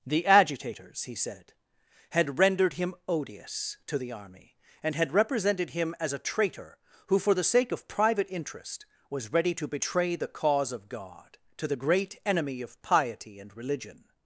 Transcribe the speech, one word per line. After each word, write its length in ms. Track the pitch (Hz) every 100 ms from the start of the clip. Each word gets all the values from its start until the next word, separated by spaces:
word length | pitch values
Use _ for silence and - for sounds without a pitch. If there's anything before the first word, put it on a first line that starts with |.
The 200 | - 151
agitators, 760 | 180 202 156 135 - - - -
he 120 | -
said, 380 | 113 120 98 - _ _ _ _ _ _
had 280 | 170 147 135
rendered 340 | 190 190 185
him 220 | 156 180 180 -
odious 720 | 165 135 101 - - - - -
to 100 | 143
the 140 | 123
army, 460 | 110 98 92 - _ _ _
and 120 | 156
had 180 | 151 156
represented 580 | 170 220 254 185 185 160
him 240 | 156 165 170
as 120 | 160
a 80 | 139
traitor, 600 | - - 202 - 82 - _ _ -
who, 120 | 190
for 140 | 208
the 100 | 180
sake 280 | 165 247 254
of 160 | 170 -
private 400 | - 220 208 190
interest, 560 | 180 147 - - - - _ _
was 220 | 139 110
ready 220 | 160 175
to 140 | 175 147
betray 480 | 147 - 180 180
the 120 | 175 135
cause 440 | - 151 143 135
of 180 | 120 101
God 480 | 117 92 85 - - _ -
to 100 | 151
the 80 |
great 440 | 135 135 190 196 -
enemy 360 | 214 185 143 127
of 200 | 120 -
piety 580 | - 170 127 107 113 98
and 160 | 101
religion. 500 | 101 127 139 104 - _ _